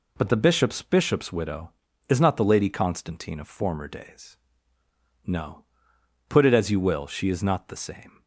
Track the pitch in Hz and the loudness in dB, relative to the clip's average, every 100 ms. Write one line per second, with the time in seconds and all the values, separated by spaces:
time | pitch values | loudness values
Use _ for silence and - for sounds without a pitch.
0 | _ _ 104 113 156 170 123 - - 185 | _ _ -2 2 2 2 0 -2 0 0
1 | - 90 - 82 78 78 85 _ _ _ | 2 -4 -4 -8 -6 -8 -14 _ _ _
2 | - 127 160 - 104 107 98 - 92 85 | -2 2 4 2 4 4 2 0 -2 -2
3 | - 80 - 78 - - 98 78 73 - | -10 -12 -10 -10 -12 -6 -4 -4 -10 -14
4 | - - - _ _ _ _ _ _ _ | -18 -20 -20 _ _ _ _ _ _ _
5 | _ _ - 87 76 80 _ _ _ _ | _ _ -6 -6 -6 -16 _ _ _ _
6 | _ _ _ 147 139 120 98 101 92 76 | _ _ _ 4 6 4 2 0 0 -2
7 | 71 - 98 87 98 92 - - - 82 | -6 -4 -4 -2 -2 -4 -6 -14 -14 -16
8 | - _ | -20 _